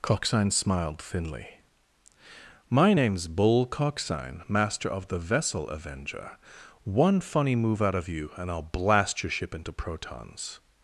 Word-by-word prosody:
Coxine 105 -1 +2
smiled 90 -6 +1
thinly. 85 -4 -8 1.1
"My 190 +12 +7
name's 100 - +2
Bull 110 +9 +4
Coxine, 105 - -4
master 105 0 0
of 95 0 -6
the 90 -2 -4
vessel 85 - -1
Avenger. 75 -2 -10 0.5
One 155 - +4
funny 145 -6 +1
move 110 -2 +1
out 95 -2 +2
of 90 -2 -3
you 75 -3 -7
and 90 0 -7
I'll 80 -2 -6
blast 100 +3 +3
your - - -5
ship - - -3
into - - -10
protons! - - -10
95 Hz, 140 wpm, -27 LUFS, 85-115 Hz, 1.1 s, My